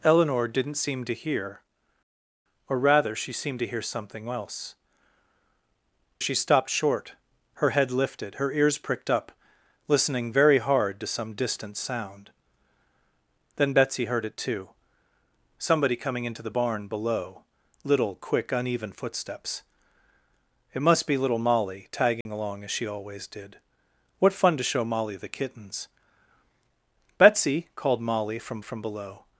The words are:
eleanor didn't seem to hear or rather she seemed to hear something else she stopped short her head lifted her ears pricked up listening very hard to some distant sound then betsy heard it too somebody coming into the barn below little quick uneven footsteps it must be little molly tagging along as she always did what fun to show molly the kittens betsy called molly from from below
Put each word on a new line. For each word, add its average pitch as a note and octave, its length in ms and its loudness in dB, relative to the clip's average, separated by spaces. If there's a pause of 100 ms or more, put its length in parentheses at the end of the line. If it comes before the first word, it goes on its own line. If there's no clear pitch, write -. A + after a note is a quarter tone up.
eleanor D#3 440 4
didn't C#3 320 -4
seem C3 240 -4
to A#2+ 100 -4
hear G#2 480 -6 (1040)
or C3 120 -2
rather C#3+ 360 4
she - 160 -8
seemed B2+ 280 -8
to A#2+ 80 -2
hear A2 160 -6
something A2 440 -8
else A#2 460 -8 (1400)
she - 160 -4
stopped C3+ 360 2
short C3 420 -2 (440)
her C#3+ 140 2
head B2+ 220 2
lifted B2+ 440 -4
her C#3 140 -2
ears D3 280 2
pricked - 300 -4
up A#2+ 220 0 (560)
listening B2+ 460 2
very C#3 260 6
hard G#2+ 420 0
to G#2 60 -6
some A2 280 -6
distant G#2+ 420 -6
sound G2+ 540 -8 (1300)
then C#3 160 2
betsy C3 340 2
heard A2+ 200 -2
it A2 100 -8
too G2+ 340 -4 (880)
somebody C#3+ 380 2
coming B2 280 -4
into A#2 180 -6
the A2 80 -6
barn A2 400 -2
below G#2+ 540 -4 (420)
little B2+ 320 2
quick - 360 -2
uneven B2 400 -2
footsteps - 680 -10 (1120)
it C3+ 80 -2
must E3 240 4
be C#3+ 100 0
little B2+ 220 0
molly A2 540 0
tagging A#2 380 -2
along G#2 340 -6
as G2 60 -12
she - 160 -4
always G2+ 400 -10
did G2+ 300 -14 (640)
what F#3 160 6
fun E3+ 240 4
to B2+ 40 -4
show A#2+ 220 0
molly A2 320 -2
the G2 120 -10
kittens - 600 -8 (1300)
betsy F3 560 6
called B2+ 280 0
molly A2+ 360 -2
from A2+ 220 -10
from A2 220 -10
below G#2 460 -10 (140)